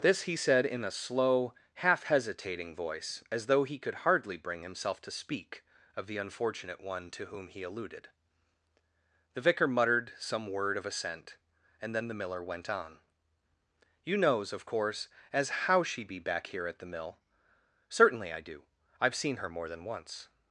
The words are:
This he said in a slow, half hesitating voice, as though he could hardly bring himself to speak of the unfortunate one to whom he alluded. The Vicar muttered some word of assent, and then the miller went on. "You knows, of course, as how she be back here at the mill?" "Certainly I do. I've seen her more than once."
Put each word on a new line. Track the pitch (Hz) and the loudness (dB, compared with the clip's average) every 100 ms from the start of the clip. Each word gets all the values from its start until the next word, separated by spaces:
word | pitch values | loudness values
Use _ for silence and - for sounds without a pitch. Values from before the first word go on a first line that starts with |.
This | 165 190 | 6 4
he | - | 0
said | 165 - 127 | 0 6 6
in | 131 123 | 6 0
a | 104 | -4
slow, | - - 127 131 127 123 - _ | -6 -2 2 6 4 2 -6 _
half | - 180 170 | 0 4 4
hesitating | - 147 113 92 98 87 85 80 | 4 2 2 -6 -6 -6 -6 -4
voice, | 82 78 - - _ | -4 -4 -8 -10 _
as | 117 110 | -4 4
though | 139 | 4
he | 135 143 | 4 -4
could | 120 - | -6 0
hardly | 165 180 104 87 | 4 4 2 -8
bring | 90 85 | -6 -8
himself | 87 92 104 95 | -8 -6 -4 -4
to | - | -8
speak | - - 104 - - _ _ _ - | -12 -6 -8 -8 -18 _ _ _ -10
of | 98 | -6
the | 104 | -6
unfortunate | 98 - 113 104 90 90 | -6 -2 -2 -2 -10 -8
one | 95 92 90 | -6 -6 -8
to | - 98 | -10 -10
whom | 101 92 | -10 -10
he | 95 | -10
alluded. | 90 107 101 80 - _ _ _ _ _ _ _ _ _ _ _ _ | -8 -8 -10 -12 -18 _ _ _ _ _ _ _ _ _ _ _ _
The | - | 0
Vicar | 147 170 156 | 2 2 2
muttered | 123 117 120 117 - | 4 6 4 0 -12
some | - 113 107 | -4 -4 -2
word | 98 98 98 | -2 0 -2
of | 101 | -4
assent, | - 87 82 - - _ _ _ _ | -6 -6 -8 -14 -20 _ _ _ _
and | 110 | -4
then | 113 117 | -2 -4
the | |
miller | 107 92 90 | -4 -4 -4
went | 87 87 87 | -4 -6 -4
on. | 101 80 73 _ _ _ _ _ _ _ _ _ _ | -6 -6 -14 _ _ _ _ _ _ _ _ _ _
"You | - 202 | -4 4
knows, | 165 117 98 | 4 4 0
of | 98 - | -8 -2
course, | 113 104 107 - - - | 0 0 -2 -12 -16 -2
as | 135 139 - | -2 0 -2
how | - 185 | 4 4
she | 165 - | 4 -4
be | 98 92 | -8 -6
back | 82 85 - | -2 -2 -4
here | 95 87 | -6 -6
at | - | -8
the | 90 | -8
mill?" | 85 80 - _ _ _ _ _ _ _ | -8 -8 -12 _ _ _ _ _ _ _
"Certainly | - 226 123 92 | 6 8 8 -6
I | 80 | -8
do. | 80 73 _ _ _ _ | -10 -14 _ _ _ _
I've | 127 | 0
seen | - 151 117 | 2 -4 -2
her | 95 | -6
more | 85 82 | -6 -6
than | 82 | -6
once." | 92 104 - - - _ _ | -8 -10 -10 -16 -18 _ _